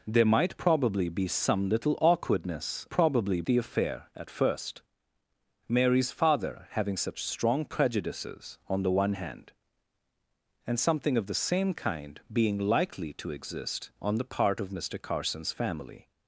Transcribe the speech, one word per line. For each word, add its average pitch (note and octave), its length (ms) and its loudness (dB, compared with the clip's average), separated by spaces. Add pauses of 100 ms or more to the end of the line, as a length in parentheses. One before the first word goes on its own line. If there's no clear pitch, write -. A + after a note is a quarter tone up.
There A2+ 180 6
might A#2 320 4
probably A2+ 520 2
be F#2 180 0
some G2 420 0
little A2+ 320 2
awkwardness G2 880 0
probably A2 540 2
the B2 140 2
affair D2+ 580 -2
at E2+ 140 -10
first: - 500 -2 (880)
Mary's B2+ 420 2
father A2 600 0
having G2+ 260 0
such - 260 -6
strong C3+ 440 0
prejudices G#2+ 1000 -4
on F#2+ 160 0
the F#2 80 4
one G2 220 4
hand; D#2 440 -6 (1120)
and A#2+ 100 -2
something D3+ 400 2
of G2+ 80 0
the F#2+ 80 -4
same F#3+ 400 0
kind D2 460 -4 (120)
being G#2+ 280 2
likely G2+ 540 0
to - 180 -8
exist - 580 -8 (100)
on G#2 180 0
the B2 60 -2
part G#2 360 0
of F#2+ 120 -4
Mister - 280 -6
Carson's D#2+ 500 -4
family. D2+ 600 -6 (180)